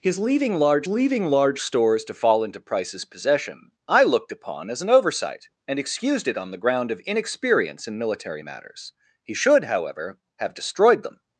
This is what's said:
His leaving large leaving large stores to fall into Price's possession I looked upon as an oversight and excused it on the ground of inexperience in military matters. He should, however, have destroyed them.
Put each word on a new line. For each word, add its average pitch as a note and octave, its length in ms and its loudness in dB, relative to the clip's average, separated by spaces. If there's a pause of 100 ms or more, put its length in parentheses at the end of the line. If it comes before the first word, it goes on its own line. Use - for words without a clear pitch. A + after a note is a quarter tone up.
His F#3 160 0
leaving B3 380 0
large D3 320 4
leaving A#3 400 0
large C#3 340 2
stores A2 460 2
to - 100 -12
fall A2 280 4
into G2+ 160 -8
Price's F#2+ 460 -6
possession G2 680 -4 (140)
I A#3 180 6
looked C3 260 0
upon E2 400 -10
as B2 100 -8
an F#3+ 80 -6
oversight F#3 600 0 (180)
and C#3 120 -4
excused A#3 480 -4
it A2 100 -2
on F#2+ 120 -8
the F#2 80 -12
ground A#2+ 340 -2
of A2+ 100 -6
inexperience F#3+ 840 -2
in G#2+ 120 -8
military G2+ 420 -6
matters. - 540 -16 (280)
He - 120 -12
should, C4 320 4
however, F2+ 540 -4 (200)
have G2 140 -6
destroyed G3+ 500 2
them. - 160 -12 (200)